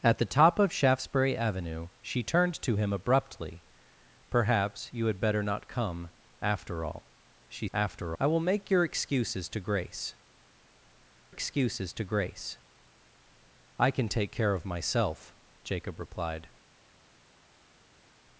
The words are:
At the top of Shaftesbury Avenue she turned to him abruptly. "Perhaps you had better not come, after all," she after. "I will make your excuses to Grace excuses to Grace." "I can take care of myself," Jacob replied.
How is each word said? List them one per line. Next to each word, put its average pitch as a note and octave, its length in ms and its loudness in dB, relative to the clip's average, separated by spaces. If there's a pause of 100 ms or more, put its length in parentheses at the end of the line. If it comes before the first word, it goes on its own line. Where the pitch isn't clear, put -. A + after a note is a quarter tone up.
At A#2 140 6
the A#2 80 2
top D#3 320 6
of G3 160 4
Shaftesbury C3 640 2
Avenue F2 500 -2 (140)
she - 220 -4
turned F3+ 400 0
to A#2 120 2
him G2+ 160 2
abruptly. F#2 680 0 (680)
"Perhaps G#2+ 600 2
you A#2 140 -2
had G#2 140 0
better G#2 240 2
not G#2 240 -2
come, F2 420 -4 (320)
after G2 420 -2
all," - 280 -8 (360)
she - 260 -8
after. G2 480 -2
"I C3+ 60 2
will D#3+ 140 2
make F#3+ 300 -2
your F3+ 140 6
excuses - 640 -2
to A2 120 -4
Grace F#2 540 -4 (1160)
excuses - 640 -2
to - 120 -4
Grace." F2+ 540 -2 (1200)
"I B2+ 120 4
can A#2+ 200 -2
take G#2 200 0
care G#2+ 220 2
of F2+ 140 -2
myself," F2+ 680 -2 (300)
Jacob F2+ 340 -6
replied. E2 520 -6 (1900)